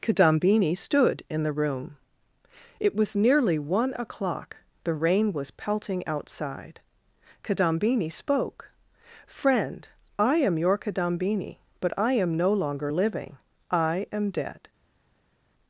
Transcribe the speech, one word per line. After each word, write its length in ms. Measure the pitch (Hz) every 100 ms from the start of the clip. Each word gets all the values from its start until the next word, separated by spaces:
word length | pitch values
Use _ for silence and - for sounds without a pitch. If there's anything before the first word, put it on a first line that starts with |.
Kadambini 720 | - 196 165 156 180 220 165
stood 500 | 180 - 285 214 131 -
in 140 | 156
the 80 | 151
room. 460 | 147 151 131 131 143 _ _ _ _ _ - - _
It 160 | 208
was 220 | 208 214 202
nearly 420 | 220 294 233 156
one 360 | 147 196 262
o'clock, 640 | - - - 190 143 - - _ _
the 80 | -
rain 400 | 156 165 190 220
was 180 | 165 143
pelting 560 | - - 214 - 185 -
outside. 760 | 151 - - 143 135 147 - _ _ _ _ _ _
Kadambini 720 | - 196 170 160 208 254 165
spoke: 600 | - - 285 180 - - _ _ _ - - -
"Friend, 640 | - 269 247 143 151 - _ _ -
I 180 | 226 330
am 220 | 240 160
your 180 | 175 202
Kadambini, 840 | 220 185 175 175 185 214 - - _ _
but 180 | 180 -
I 140 | 226
am 240 | 262 175 160
no 160 | 185
longer 400 | 208 151 143 147
living. 460 | 156 214 196 - 135 _ _ _
I 360 | 170 160 175 -
am 200 | 214 208
dead." 360 | 170 - - - _ _ _ _ _ _ _ _ _